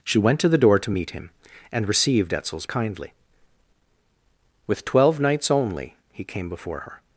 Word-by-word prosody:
She - - 0
went 115 +7 +3
to 175 - +4
the 165 - +4
door 105 -8 +6
to 100 - -6
meet 90 -4 -4
him, - - -14 0.4
and 110 -4 -3
received 105 -2 +2
Etzel's 80 +2 -6
kindly. 110 -7 -6 1.5
With - - -4
twelve 140 +4 +4
knights 145 +1 +1
only 105 - -2
he - - -12
came 90 - -9
before 85 -1 -10
her. - - -17
110 Hz, 170 wpm, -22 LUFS, 95-140 Hz, 1.5 s, door